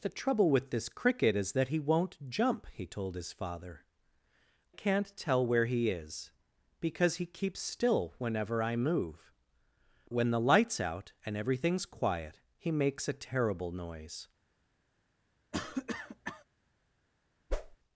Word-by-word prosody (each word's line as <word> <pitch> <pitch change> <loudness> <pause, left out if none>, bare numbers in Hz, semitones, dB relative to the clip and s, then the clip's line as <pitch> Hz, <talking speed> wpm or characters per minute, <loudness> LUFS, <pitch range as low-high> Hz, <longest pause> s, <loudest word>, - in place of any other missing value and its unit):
"The - - -2
trouble 215 -10 +3
with 135 -2 +3
this 115 -2 -2
Cricket 245 - +3
is 100 -1 0
that 130 +3 +2
he 160 +2 +1
won't 160 -2 +1
jump," 230 - +1
he 95 - -8
told 95 +1 -6
his 85 -1 -6
father. 85 -3 -9 0.9
"can't 200 0 0
tell 130 -8 +2
where 115 -1 +4
he 120 -2 +2
is, 80 -5 -5 0.5
because 170 +1 +2
he 175 -1 -3
keeps 185 +2 -4
still 240 -1 +1
whenever 115 -1 -1
I 115 +1 0
move. 105 - -1 0.8
When 120 0 +3
the 115 - +2
light's 210 - +6
out 90 +5 -4
and 105 -1 -4
everything's 135 - +1
quiet 80 - -3 0.2
he 170 - -3
makes 145 -2 +1
a 145 - 0
terrible 110 -11 -1
noise." 85 -2 -9
125 Hz, 125 wpm, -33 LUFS, -, 0.9 s, light's